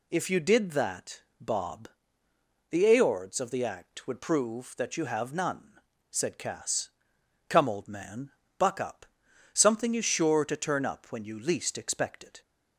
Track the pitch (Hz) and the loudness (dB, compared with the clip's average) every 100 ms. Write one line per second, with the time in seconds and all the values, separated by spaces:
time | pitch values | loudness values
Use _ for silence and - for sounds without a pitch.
0 | _ 165 - 185 151 233 190 143 107 92 | _ -4 0 -2 4 2 2 -2 -2 -4
1 | - - _ _ 117 107 87 78 113 _ | -14 -18 _ _ -4 -2 -2 -8 -18 _
2 | _ _ _ _ _ _ _ 165 214 240 | _ _ _ _ _ _ _ 4 6 8
3 | 175 95 95 - 120 127 120 92 - - | 6 2 -6 -8 -4 -2 -2 -4 -12 -12
4 | - 120 - 156 117 117 127 - 120 - | -8 -8 0 0 0 -6 -10 -6 -6 -4
5 | 139 113 123 160 175 92 - - _ _ | -4 -4 -4 -2 -2 -4 -14 -20 _ _
6 | _ - 120 - 120 87 - - - _ | _ -4 -4 -4 -8 -8 -4 -4 -6 _
7 | _ _ _ _ _ 175 135 101 101 101 | _ _ _ _ _ 4 4 -4 -10 -14
8 | 92 110 139 _ _ _ 190 185 - - | -10 -12 -12 _ _ _ 0 0 -8 -8
9 | - _ _ _ _ - 202 220 240 233 | -20 _ _ _ _ 4 6 6 -2 -2
10 | - - 160 156 143 147 - 139 127 80 | 0 2 4 4 2 -4 -2 0 -2 -6
11 | - 120 107 110 127 139 - - - - | -10 -10 -8 -6 -2 -2 -2 -6 -8 -4
12 | 131 - - - _ _ _ | -4 -6 -20 -20 _ _ _